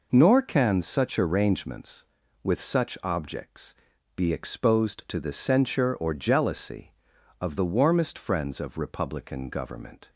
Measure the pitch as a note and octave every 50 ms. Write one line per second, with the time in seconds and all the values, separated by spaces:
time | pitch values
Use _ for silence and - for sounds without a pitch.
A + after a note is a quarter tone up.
0 | _ _ - B2 D3+ F#3+ A#3+ C4+ B3+ - - D3+ B2+ A2 G2 F#2 F2 - - C#3
1 | C3 - - - F#2+ D#2+ E2+ G2 G#2 G#2 F#2+ - - - A#1+ G#1+ - - - -
2 | - _ _ _ _ _ _ _ _ F#2+ F2+ - - - - C3+ A#2+ - - -
3 | - F#2 F2 E2+ D#2 D2+ - B1 - _ _ - - - - _ _ _ _ _
4 | _ _ _ - F#2 E2+ D#2 D2+ - - - - - A2+ A2+ A2+ A2 G#2+ - -
5 | _ - - E2+ D2 D2 C#2+ - - - C3 C3+ C3+ - - - B2+ B2+ B2+ -
6 | E2 E2 D#2 C#2+ - G#2+ B2+ D#3 C#3+ G2+ D#2 - - - A1+ G#1+ - _ _ _
7 | _ _ _ _ _ _ _ _ F#2 F2 D2 F2 F#2 F2 F2 A#2 C#3 D#3+ E3+ F3
8 | D#3+ - - - - - G2 D#2+ C#2+ C#2 C2+ - D#2+ C2+ - D#2 D2+ D2 - -
9 | E2+ C#2 D2+ C#2+ - - - C2 C2 B1+ - C#2+ B1+ - B1 A1+ A1+ A1 - -
10 | - _ _